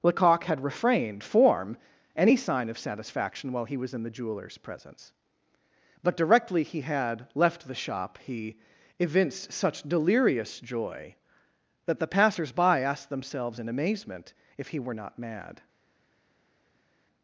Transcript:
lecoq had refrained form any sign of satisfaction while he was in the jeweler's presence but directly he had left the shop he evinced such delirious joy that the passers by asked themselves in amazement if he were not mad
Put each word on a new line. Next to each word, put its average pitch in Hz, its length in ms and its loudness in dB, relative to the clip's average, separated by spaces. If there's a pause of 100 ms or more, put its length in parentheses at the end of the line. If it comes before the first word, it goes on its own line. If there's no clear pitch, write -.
lecoq 175 420 4
had 147 180 -2
refrained 143 600 0
form 127 540 4 (380)
any 208 200 6
sign 131 340 -2
of 113 100 -10
satisfaction 110 720 -6
while 120 140 -2
he 131 140 -6
was 123 160 -6
in 120 100 -6
the 117 80 -6
jeweler's 110 460 -8
presence - 560 -16 (880)
but 175 140 2
directly 180 460 4
he 151 180 -6
had 127 540 -2
left 160 320 0
the 123 80 -8
shop 95 480 -6
he 110 340 -8 (420)
evinced 170 540 0
such - 300 -2
delirious 160 760 2
joy 101 560 -6 (720)
that 165 140 -2
the 160 80 -2
passers 185 440 0
by 175 300 4
asked 139 280 -4
themselves 123 520 -6
in 113 100 -6
amazement 127 640 -4 (240)
if 135 120 -10
he 156 100 -4
were 120 160 -6
not 107 240 -10
mad 110 440 -10 (1600)